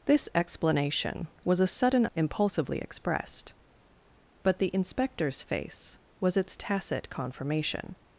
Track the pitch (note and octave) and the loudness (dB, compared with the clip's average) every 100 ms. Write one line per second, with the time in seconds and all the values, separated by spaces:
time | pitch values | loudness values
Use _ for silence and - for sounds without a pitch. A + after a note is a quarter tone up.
0 | - D4 - F3 F3 - D#3+ D3+ C#3+ - | 6 4 4 0 0 0 2 2 2 0
1 | - - D#3+ - F3+ F3+ F#3 - B3+ B3+ | -2 -4 -8 -6 0 2 2 4 4 4
2 | A3+ E3 D#3+ - G#3 - C#3+ - - - | 2 2 0 2 2 2 -2 -4 -6 -6
3 | - D#3 - - - - _ _ _ _ | -2 -2 -4 -10 -12 -18 _ _ _ _
4 | _ _ _ _ F#3+ F#3 F#3+ F#3+ F#3 - | _ _ _ _ 0 2 0 0 -2 -2
5 | C4 - D3 - - D#2+ - - - - | -2 -2 -2 -2 -4 -4 -4 -8 -10 -14
6 | _ _ F#3 F#3+ F#3 - - G3 - C#3 | _ _ 0 2 -2 -8 -4 -4 -2 -6
7 | - - B2+ - C#3 D#3 D3 - - - | -6 -6 -6 -6 -2 -2 -2 -6 -8 -16
8 | _ | _